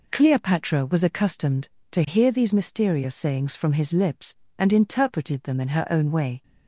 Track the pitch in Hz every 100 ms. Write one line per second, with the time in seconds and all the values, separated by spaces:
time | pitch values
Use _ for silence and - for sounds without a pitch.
0 | _ - 302 285 - 175 - 147 135 170
1 | 170 - 208 - 147 135 - _ _ -
2 | 151 202 254 254 226 202 185 - 208 151
3 | 131 - 151 135 139 - 156 147 147 170
4 | 190 - - - - - 190 214 208 -
5 | 269 - - 139 - 131 131 156 - 165
6 | 151 160 135 123 _ _